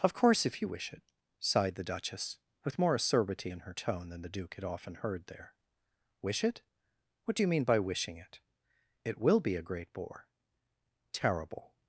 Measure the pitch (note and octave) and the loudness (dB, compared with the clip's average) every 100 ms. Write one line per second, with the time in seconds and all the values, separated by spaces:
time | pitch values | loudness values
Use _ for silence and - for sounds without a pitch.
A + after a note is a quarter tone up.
0 | F#3 - A#3+ A3+ - - - F2 - - | 4 6 6 6 2 -2 -6 -4 -8 -12
1 | _ _ _ _ - A2 G2 F#2 F2+ F2+ | _ _ _ _ 2 2 2 -2 -6 -4
2 | - G#2+ - - _ _ C#3 - F3+ B2 | -6 -8 -10 -12 _ _ -6 0 2 2
3 | - B2+ G2+ F#2+ F#2 F2+ F#2 - - F2+ | 4 2 2 -2 -6 -8 -8 -6 -2 -4
4 | F2 F2 E2+ F#2+ F2 - F#2+ F2 - F2 | -6 -8 -6 -8 -8 -8 -6 -6 -8 -6
5 | A2+ F#2 - E2 - _ _ _ _ _ | -6 -6 -8 -16 -16 _ _ _ _ _
6 | _ _ F#2+ - A3+ - _ _ _ _ | _ _ -4 0 -2 -2 _ _ _ _
7 | _ _ - A3 F#3+ E3 B2+ A2+ F#2+ F2+ | _ _ -4 2 2 4 4 4 4 -2
8 | - E2+ F2 - _ _ _ _ _ _ | -4 -8 -16 -20 _ _ _ _ _ _
9 | A#2 G#2+ A#2+ A3 B2+ F2 E2 F2 E2+ F#2 | -6 2 4 4 4 -2 -4 -8 -6 -10
10 | F#2 - - _ _ _ _ _ _ _ | -10 -12 -20 _ _ _ _ _ _ _
11 | _ - A#2 F2 D#2 - - _ | _ 0 0 0 -4 -12 -14 _